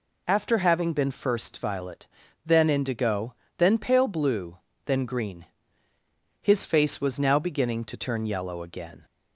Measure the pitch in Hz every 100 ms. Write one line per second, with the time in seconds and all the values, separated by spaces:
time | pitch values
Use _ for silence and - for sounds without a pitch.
0 | _ _ - 202 - 226 180 170 170 147
1 | 139 - 139 117 - - 113 98 90 87
2 | - _ _ _ 160 160 156 143 135 120
3 | 120 104 117 _ _ - 175 220 - 254
4 | 262 165 143 110 87 90 _ _ - 135
5 | 123 127 107 87 90 _ _ _ _ _
6 | _ _ _ _ - 202 - 156 147 -
7 | 139 131 139 143 170 143 120 117 117 120
8 | - 113 110 95 92 87 87 90 82 82
9 | 78 _ _